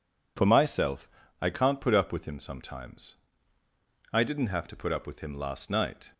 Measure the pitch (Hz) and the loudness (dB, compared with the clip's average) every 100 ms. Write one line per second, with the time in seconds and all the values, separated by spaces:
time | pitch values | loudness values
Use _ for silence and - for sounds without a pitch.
0 | _ _ _ - 101 117 151 - 73 69 | _ _ _ 2 6 6 6 0 -2 -2
1 | - _ _ _ 90 - 131 139 127 104 | -12 _ _ _ -4 2 0 2 4 2
2 | 95 82 - 71 - 67 - 67 60 - | 2 -6 -6 -10 -8 -10 -10 -12 -12 -12
3 | - - _ _ _ _ _ _ _ _ | -14 -14 _ _ _ _ _ _ _ _
4 | _ 113 117 147 117 90 - - 87 78 | _ 0 0 0 -2 -2 -6 -6 -4 -2
5 | - - 76 71 69 69 - 104 80 - | -6 -10 -8 -6 -6 -6 -2 -2 -2 -6
6 | - | -18